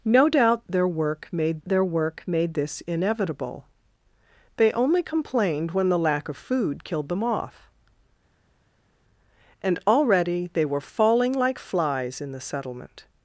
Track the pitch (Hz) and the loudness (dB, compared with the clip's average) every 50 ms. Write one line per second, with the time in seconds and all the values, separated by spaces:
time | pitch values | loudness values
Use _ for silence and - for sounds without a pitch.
0 | _ 220 226 254 285 311 285 294 240 226 233 233 _ - 175 185 180 180 170 156 | _ 4 6 6 6 6 4 4 4 4 2 0 _ -2 0 0 2 2 0 0
1 | 156 151 151 151 - - - 165 156 160 165 156 _ 180 190 190 190 180 165 165 | -2 -2 -2 -4 -8 -6 -4 -2 0 0 -2 -4 _ 0 0 2 2 2 0 0
2 | 156 160 156 - - - 175 165 170 170 160 151 143 147 - - - - 170 165 | 0 -2 -4 -8 -6 -2 0 0 0 0 0 -2 -4 -4 -6 -12 -8 -6 -4 -2
3 | 180 202 220 220 202 170 147 - 131 123 117 - - _ _ _ _ _ _ _ | 0 -2 0 -2 -2 -4 -4 -6 -6 -8 -8 -12 -16 _ _ _ _ _ _ _
4 | _ _ _ _ _ _ _ _ _ _ _ - 226 220 - - 247 277 339 359 | _ _ _ _ _ _ _ _ _ _ _ 2 2 2 4 2 2 2 2 0
5 | - - 311 320 294 - - 247 208 180 151 147 165 165 165 190 190 185 180 175 | 0 0 -4 -4 -4 -2 -2 0 0 0 0 -2 -2 -2 0 0 2 2 2 2
6 | 165 156 147 147 - - 139 - - - 254 262 220 156 143 156 - - 170 151 | 2 2 0 0 -4 -8 -10 -10 -4 -4 -2 0 0 -2 -4 -6 -8 -6 -4 -4
7 | 143 143 175 196 220 240 220 165 - - - - - _ _ _ _ _ _ _ | -2 -2 -4 -2 0 -2 -2 -2 -4 -8 -12 -20 -20 _ _ _ _ _ _ _
8 | _ _ _ _ _ _ _ _ _ _ _ _ _ _ _ _ _ _ _ _ | _ _ _ _ _ _ _ _ _ _ _ _ _ _ _ _ _ _ _ _
9 | _ _ _ _ _ _ _ _ _ _ _ _ - 190 185 - - 202 226 277 | _ _ _ _ _ _ _ _ _ _ _ _ -2 -2 -2 0 2 2 4 4
10 | 302 247 196 180 175 175 175 175 175 175 _ 170 156 143 139 143 - - - - | 4 4 4 2 2 0 -2 -2 -4 -4 _ -2 0 0 0 -4 -4 -6 0 2
11 | 214 220 233 240 247 254 262 269 254 254 254 - - - - 180 160 147 139 131 | 4 4 4 4 2 0 0 0 0 -2 -2 -4 -8 -4 -2 0 0 0 0 -2
12 | 127 127 131 - 147 139 131 131 - - - 139 131 131 123 123 - - _ - | -4 -6 -6 -8 -10 -8 -8 -10 -10 -8 -8 -6 -6 -8 -10 -10 -14 -16 _ -20
13 | - _ _ _ | -20 _ _ _